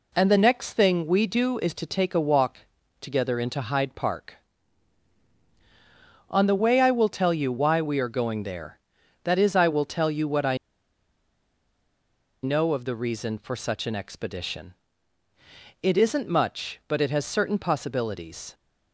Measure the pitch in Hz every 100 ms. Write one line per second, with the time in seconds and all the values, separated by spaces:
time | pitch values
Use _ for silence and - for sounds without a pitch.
0 | _ - 190 202 220 233 - - 196 180
1 | 156 190 220 240 247 254 170 - 143 -
2 | 185 175 147 147 127 - _ _ _ _
3 | - 131 127 120 120 143 110 139 139 -
4 | 120 82 - - _ _ _ _ _ _
5 | _ _ _ _ _ _ _ _ _ _
6 | - _ _ 190 196 202 226 254 262 240
7 | 214 - 185 165 135 123 147 165 156 143
8 | 123 123 117 107 98 87 78 - _ _
9 | _ _ - 180 202 190 170 147 143 -
10 | 160 151 151 147 139 131 _ _ _ _
11 | _ _ _ _ _ _ _ _ _ _
12 | _ _ _ _ 131 147 165 139 123 113
13 | 120 110 113 110 - 123 - 110 123 107
14 | - - 104 92 - 78 85 - _ _
15 | _ _ _ _ - - - _ 185 180
16 | 220 294 - 165 117 - - - _ 147
17 | 143 147 - - 196 196 175 147 139 123
18 | 113 90 82 - - - _ _ _